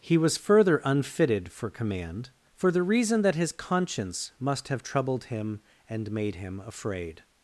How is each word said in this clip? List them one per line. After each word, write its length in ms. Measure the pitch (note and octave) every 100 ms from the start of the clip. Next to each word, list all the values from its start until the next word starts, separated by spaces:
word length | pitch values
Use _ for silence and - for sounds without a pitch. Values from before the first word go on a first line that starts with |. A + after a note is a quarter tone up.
He 140 | - E3
was 180 | D#3
further 460 | - - G#3 F#3+ D3
unfitted 680 | C#3 C#3+ C3+ - D3+ G#2 E2+
for 180 | - G#2+
command, 640 | - A2+ F#2 E2+ F#2 B2+ _ _
for 160 | _ F#3
the 120 | F3
reason 380 | F3+ A#3 A3 A3+
that 140 | G3
his 160 | D#3+ E3
conscience 800 | - - F3+ F3+ - F#2+ F2 - _
must 300 | C3 C#3 -
have 120 | C3
troubled 440 | - C#3 C3 B2+ -
him 360 | A2 G#2+ G#2 _ _ _
and 220 | A2+ G#2
made 260 | G#2+ G#2 F#2
him 260 | F#2+ G2 G#2+
afraid. 580 | - A2+ F#2 E2+ D#2+ _ _